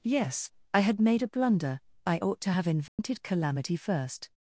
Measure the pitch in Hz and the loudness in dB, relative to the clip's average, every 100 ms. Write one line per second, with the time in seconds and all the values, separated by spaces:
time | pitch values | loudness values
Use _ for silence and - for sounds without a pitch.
0 | 233 277 143 - - - - 202 202 208 | 0 0 0 -4 -10 -14 0 2 2 4
1 | 220 226 247 254 254 190 147 135 - - | 4 4 0 0 2 2 0 -6 -10 -8
2 | - 170 190 - 196 180 175 156 147 - | -2 0 0 -2 0 0 2 0 -2 -8
3 | - 247 - 180 151 143 131 175 - 170 | -6 -6 -2 -2 0 -2 -2 -4 -2 -2
4 | 127 - - _ | -2 -8 -16 _